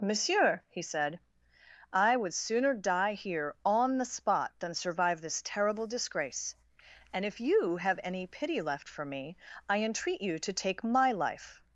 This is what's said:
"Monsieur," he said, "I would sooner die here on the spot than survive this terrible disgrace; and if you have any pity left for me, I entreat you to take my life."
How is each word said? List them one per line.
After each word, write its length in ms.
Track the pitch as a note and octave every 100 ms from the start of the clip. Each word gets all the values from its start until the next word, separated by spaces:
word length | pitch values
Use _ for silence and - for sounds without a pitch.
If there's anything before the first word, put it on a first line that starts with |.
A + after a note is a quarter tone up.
"Monsieur," 600 | G3+ G#3 - G4+ B3+ E3+ _
he 140 | -
said, 380 | E3 D#3 D3 E3+ _ _ _ _ - - -
"I 240 | F#3+ G#3+ B3
would 160 | F#3+
sooner 400 | - - A3+ C#4
die 400 | A#3+ F#3+ F3+ G3+
here 400 | G3+ G3+ E3 D3 -
on 360 | G3+ G#3+ B3+ C4
the 60 |
spot 460 | B3 - - F3 C3+ _
than 160 | F3
survive 480 | E3+ F3+ E3+ F3 E3
this 220 | D#3+ -
terrible 400 | - G#3 G#3 G#3+
disgrace; 720 | A3 A#3+ - E3+ C#3 - - - _ _ - - -
and 100 | -
if 160 | G3+ G3
you 380 | B3 G#4+ G#3 F3
have 220 | F#3 F#3
any 220 | F3+ F#3
pity 380 | F#3 - D4+ D4
left 260 | D#3 C#3+ -
for 160 | -
me, 320 | C#3+ C#3 C#3 F#3 - - -
I 140 | G3+
entreat 360 | A3 A3 - F#4
you 200 | G3 D#3+
to 140 | -
take 300 | F#3 F#3+ F#3
my 280 | A3+ B3+ C4
life." 500 | G#3 C3+ - - - _